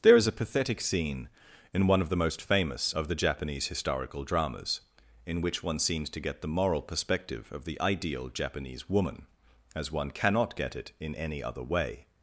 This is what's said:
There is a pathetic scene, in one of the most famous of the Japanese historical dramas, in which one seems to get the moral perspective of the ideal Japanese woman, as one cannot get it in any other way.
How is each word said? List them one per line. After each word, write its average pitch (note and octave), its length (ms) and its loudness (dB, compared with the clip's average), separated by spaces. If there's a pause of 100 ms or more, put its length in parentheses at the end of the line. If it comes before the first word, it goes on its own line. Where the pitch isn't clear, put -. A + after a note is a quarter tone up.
There A3+ 120 12
is G#2 100 6
a A2 60 2
pathetic B2+ 500 -2
scene, D2 480 -2 (440)
in F#2+ 120 6
one F#2+ 160 8
of D#2+ 80 0
the F2+ 60 2
most E2 260 0
famous E2+ 500 0
of D#2 180 -2
the E2 80 0
Japanese D2+ 500 -2
historical C#2 560 -4
dramas, D2+ 560 -2 (480)
in E2+ 140 -2
which E2+ 200 0
one D#2+ 180 -2
seems D#2 320 -2
to D#2+ 100 -8
get D2 200 -6
the D#2 60 -6
moral E2+ 340 2
perspective D2+ 720 -4
of D2 140 -10
the E2 160 -6
ideal D2+ 480 -2
Japanese C2 600 -6
woman, F2+ 380 0 (480)
as D2+ 160 -4
one D2 200 -2
cannot G#2+ 440 0
get C2 220 -4
it - 240 -10
in D#2 160 -6
any D2+ 260 -6
other B1 200 -6
way. C2 420 -2 (180)